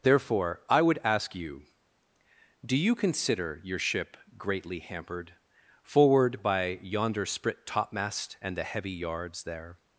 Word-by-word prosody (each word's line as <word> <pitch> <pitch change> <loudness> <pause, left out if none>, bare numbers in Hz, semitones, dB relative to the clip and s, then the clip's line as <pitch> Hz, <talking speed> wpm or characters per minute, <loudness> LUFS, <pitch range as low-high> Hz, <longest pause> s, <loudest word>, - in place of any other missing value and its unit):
Therefore 130 -10 +3
I - - +7
would 165 -1 +5
ask 110 -2 +1
you, 75 -6 -9 1.0
do 130 - +2
you 215 - +4
consider 90 - 0
your 95 -1 -5
ship - - -1 0.2
greatly 90 -3 -4
hampered 85 +1 -10 0.5
forward 135 -3 +6
by 90 -1 0
yonder 105 +1 -1
sprit - - -3
topmast - - -3
and 95 -1 -6
the - - -3
heavy 100 -3 -5
yards 85 +1 -6
there 85 +1 -11
95 Hz, 130 wpm, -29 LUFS, 85-125 Hz, 1.0 s, I